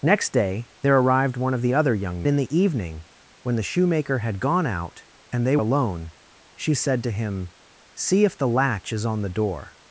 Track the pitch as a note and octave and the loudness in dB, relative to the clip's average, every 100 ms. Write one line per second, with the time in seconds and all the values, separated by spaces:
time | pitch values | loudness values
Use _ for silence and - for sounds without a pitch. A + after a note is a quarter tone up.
0 | C#3+ G3+ - B2+ G2 G2 A#2+ - C#3 C#3 | 2 2 2 0 0 -2 -8 -2 4 4
1 | B2+ C3 C3+ A#2+ B2+ B2+ B2 C3 D3 G#2+ | 6 4 2 0 -2 0 2 2 2 0
2 | F#2+ F2+ E2+ C#3+ C3+ D#3+ F#3+ C#3 F2 D#2+ | -2 -2 0 0 0 2 2 0 -4 -10
3 | - - - - B2 A#2 G#2 F3+ F3+ D#3+ | -16 -20 -20 -10 -2 -2 0 0 2 0
4 | D3 C3 A2+ G2 C3 F3 D3 F2+ E2+ - | 0 -2 -2 -2 0 0 0 -4 -6 -12
5 | - - - B2 A#2+ C#3+ A2 C#3 A#2+ E2+ | -20 -20 -6 -2 2 2 2 0 0 -4
6 | E2 - - - - - - D3 - B2+ | -8 -14 -20 -20 -20 -8 -2 -2 0 -2
7 | A#2+ G2+ A2 F#2+ F2+ - - - - - | -2 -4 -4 -4 -8 -12 -20 -20 -20 -10
8 | - G3 G#3 - C3 A#2+ C3+ G2+ - A2 | 0 2 2 2 0 2 0 -2 -4 -4
9 | A2 G#2+ G2+ F#2 G#2+ D#2 - - - | -2 -2 -4 -2 -2 -4 -10 -20 -20